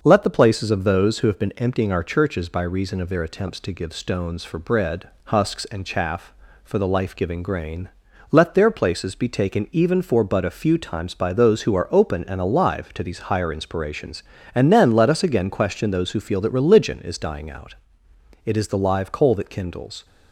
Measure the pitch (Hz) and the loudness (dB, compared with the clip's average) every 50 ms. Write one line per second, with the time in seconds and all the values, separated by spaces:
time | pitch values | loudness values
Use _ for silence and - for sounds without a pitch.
0 | _ 147 185 208 - 208 - - 131 113 107 - 113 104 110 98 92 104 95 95 | _ 8 6 6 6 0 4 6 6 6 6 2 0 0 0 2 2 2 4 4
1 | 98 107 113 - - 113 98 - 107 98 - - 120 120 123 - 113 101 95 87 | 4 2 2 2 0 0 0 0 -4 -4 -2 -2 -2 -2 0 0 0 0 0 -2
2 | 85 - - 151 156 147 - 95 87 85 - 90 87 87 90 95 98 92 104 92 | -2 0 0 0 0 0 0 -6 -6 -4 -4 -4 -4 -2 -2 -4 -4 -4 -4 -6
3 | 90 90 92 90 80 78 - - 101 92 - - - 101 87 - 87 78 - - | -4 -4 -4 -4 -4 -6 -8 -8 -8 -8 -8 -10 -10 -10 -8 -8 -10 -10 -10 -10
4 | - - 98 90 87 85 85 82 - - - 80 80 - 117 110 95 80 82 92 | -6 -4 -4 -4 -4 -6 -6 -8 -10 -10 -12 -12 -4 -2 0 0 0 -2 -4 -8
5 | - - - _ _ - - 107 98 - - - - - - 98 92 - - 101 | -10 -18 -20 _ _ 0 0 0 0 0 -6 -10 -12 -10 -10 -10 -10 -6 -4 -4
6 | 87 80 82 87 - - _ - - - - - _ - - 104 98 92 95 92 | -2 -2 -4 -8 -10 -16 _ -20 -20 -20 -20 -20 _ -6 -2 -2 0 0 0 0
7 | 98 - - - 95 85 85 85 87 - 98 87 80 78 80 87 95 - _ _ | -2 -4 -4 -6 -6 -4 -4 -8 -6 -4 -4 -4 -4 -8 -8 -10 -10 -12 _ _
8 | _ _ _ - - - - 151 - - - 185 208 226 220 - - 92 87 - | _ _ _ -20 -6 4 4 4 4 6 4 2 4 4 2 2 0 0 0 -2
9 | - 95 - - 123 120 - - 101 95 - 101 104 - - 156 170 175 185 185 | -4 -8 -4 -4 -6 -4 -2 -2 -2 0 -2 -4 -6 -2 0 0 2 2 2 0
10 | 180 - - 117 110 98 104 95 90 87 - - - 156 165 165 - - - 82 | 0 2 2 2 2 2 0 0 0 -2 -6 -2 0 0 0 0 -2 -6 -8 -6
11 | 85 90 - - 92 90 92 107 120 113 107 113 - 120 101 90 87 - - 165 | -6 -8 -6 -4 -4 -2 2 4 4 4 4 2 0 0 0 0 0 2 4 2
12 | - - - 87 85 - 95 92 90 92 120 170 190 101 76 - - - - - | 4 2 -2 -6 -6 -6 -4 -4 -2 0 0 2 0 0 -2 -4 -10 -12 -10 -8
13 | 85 87 85 - - - 101 92 90 82 76 78 - _ - 85 78 73 73 - | -8 -8 -8 -12 -4 -2 -2 -2 0 -4 -6 -8 -10 _ -6 -6 -6 -6 -8 -10
14 | - - - - _ - - - - - - 123 127 151 202 240 190 123 110 110 | -12 -14 -16 -16 _ -20 -20 -20 -20 -4 0 2 4 6 6 6 6 6 6 4
15 | 113 123 160 - - 175 131 98 87 98 - - 110 95 - - 120 104 95 90 | 4 4 2 0 0 0 0 0 0 -2 -2 -2 -2 -2 -2 -4 -4 -2 0 -2
16 | 92 - - 110 - - 104 92 98 113 127 127 135 160 214 214 - - 71 - | -2 -2 -4 -6 -4 -2 -2 -2 -2 -2 -2 0 4 6 6 6 4 2 -8 -8
17 | - 87 85 - - 82 76 73 76 78 67 - - - - - _ _ _ _ | -10 -10 -8 -6 -8 -8 -8 -8 -12 -12 -14 -14 -16 -20 -20 -20 _ _ _ _
18 | _ _ - _ _ _ - _ _ 113 107 110 104 - - 98 98 95 95 95 | _ _ -20 _ _ _ -20 _ _ -2 -2 -2 -2 -2 -2 0 2 2 0 0
19 | 95 - - - 151 135 110 98 - - - 107 95 87 82 - - - - - | -2 -6 0 2 2 2 4 0 -2 -6 -6 -8 -8 -6 -8 -10 -12 -12 -16 -18
20 | - _ _ _ _ _ | -20 _ _ _ _ _